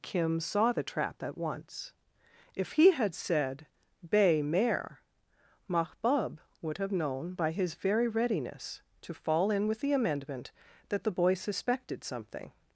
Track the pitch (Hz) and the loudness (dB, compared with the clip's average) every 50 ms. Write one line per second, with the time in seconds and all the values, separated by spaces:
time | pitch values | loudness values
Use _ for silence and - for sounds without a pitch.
0 | - - - 180 165 160 165 165 160 - - 208 214 240 - - 139 - - 160 | -12 -4 -2 -2 0 0 0 -2 -4 -2 0 0 2 2 0 -2 -4 -4 -4 -4
1 | 131 87 - _ 151 131 - - 170 156 127 - - - - - - - _ _ | -4 -4 -4 _ -10 -8 -6 -4 -4 -4 -4 -6 -10 -14 -14 -14 -14 -14 _ _
2 | _ _ _ _ _ _ _ - - - _ - 185 - - - 311 381 330 262 | _ _ _ _ _ _ _ -20 -20 -10 _ -4 -4 -2 4 6 6 6 6 6
3 | 240 196 - - - - 170 151 139 131 135 139 151 _ _ _ _ _ _ _ | -2 -2 -2 -6 -4 0 0 0 0 0 -4 -8 -14 _ _ _ _ _ _ _
4 | - 160 - 208 202 185 160 151 147 147 160 180 233 240 180 - - - 143 - | -4 0 4 4 6 6 4 4 2 2 2 2 2 2 0 -2 -2 -8 -12 -18
5 | _ _ _ _ _ _ _ _ _ _ _ _ _ - 175 170 165 - - _ | _ _ _ _ _ _ _ _ _ _ _ _ _ -2 0 0 0 -2 -6 _
6 | - 233 285 269 170 120 147 156 - _ _ _ - 156 - - 196 196 202 175 | 2 2 4 4 2 -2 -4 -10 -18 _ _ _ -4 -4 -2 -2 -2 0 0 0
7 | 160 143 131 131 151 180 185 180 170 160 160 190 185 175 - _ - 190 208 226 | 0 0 -2 -2 -4 -6 -2 -2 -2 0 0 0 -2 -2 -2 _ 0 0 2 2
8 | 240 233 208 226 233 240 220 160 127 92 - - - - - - _ _ _ _ | 2 2 2 0 0 2 0 0 -2 -4 -8 -10 -12 -14 -14 -16 _ _ _ _
9 | - - 165 - _ - 156 160 185 214 208 202 208 214 220 - - 277 285 269 | -12 -10 -10 -6 _ 0 2 2 2 2 2 2 2 0 0 0 0 0 2 2
10 | 240 180 147 143 139 - 139 127 127 - _ _ - - - - _ _ 202 202 | 2 2 0 0 -2 -6 -8 -8 -8 -10 _ _ -20 -20 -20 -20 _ _ -4 -2
11 | - 214 175 - 175 180 190 185 - 214 196 - - - 247 247 _ - 147 - | 0 -2 2 4 4 4 4 2 -2 -6 -6 -4 0 -2 -2 -2 _ -8 -8 -8
12 | - - 131 120 107 _ - - - 139 _ _ _ _ _ | -6 -8 -8 -8 -8 _ -10 -10 -10 -12 _ _ _ _ _